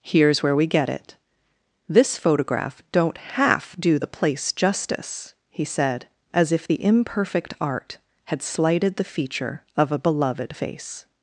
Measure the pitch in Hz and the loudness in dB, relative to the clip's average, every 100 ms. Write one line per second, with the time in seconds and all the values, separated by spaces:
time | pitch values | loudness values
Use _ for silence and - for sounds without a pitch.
0 | - 165 151 147 143 143 165 170 127 139 | 2 4 4 4 2 2 2 2 0 -4
1 | - - _ _ _ _ _ _ - 165 | -10 -20 _ _ _ _ _ _ 4 4
2 | 277 - 170 147 135 127 - - _ 180 | 4 0 0 0 0 -2 -4 -10 _ 0
3 | 165 - - - 277 - - - 170 147 | 0 -2 -8 0 2 2 -2 -2 2 2
4 | - - 160 139 - - 190 196 - - | -2 -2 -2 -2 -6 0 0 0 -6 -8
5 | - - - _ _ - 147 - 139 123 | -8 -14 -16 _ _ -6 -4 0 0 0
6 | - _ _ 170 156 165 - 160 202 226 | -8 _ _ 0 2 0 0 0 4 4
7 | 233 208 196 175 - - 151 131 - - | 2 -4 -2 -4 -4 -6 -4 -4 -8 -20
8 | _ _ - 147 - - 160 170 196 185 | _ _ -8 -6 -4 0 2 2 0 -2
9 | - - 131 - 127 139 _ - 143 147 | -4 -4 -4 -4 -6 -8 _ 0 0 2
10 | 170 151 135 127 120 - - - - - | 0 2 0 -2 -8 -6 -8 -8 -14 -16
11 | _ _ | _ _